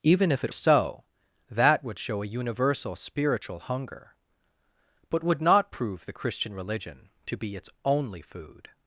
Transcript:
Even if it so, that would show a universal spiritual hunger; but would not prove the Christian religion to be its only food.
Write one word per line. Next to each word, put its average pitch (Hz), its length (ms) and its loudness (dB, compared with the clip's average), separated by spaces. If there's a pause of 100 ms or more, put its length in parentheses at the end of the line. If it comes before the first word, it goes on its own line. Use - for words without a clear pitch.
Even 180 280 6
if 139 120 0
it - 100 -4
so, 123 540 2 (460)
that 135 340 4
would 117 160 -8
show 104 240 -4
a 104 40 -4
universal 120 680 -2
spiritual 127 640 -4
hunger; - 560 -8 (960)
but 160 140 0
would 165 180 2
not 185 300 4
prove 101 340 -6
the - 80 -10
Christian - 400 -4
religion 95 560 -8 (160)
to - 120 -6
be 104 180 -6
its - 140 -10 (160)
only 135 360 0
food. - 480 -16 (180)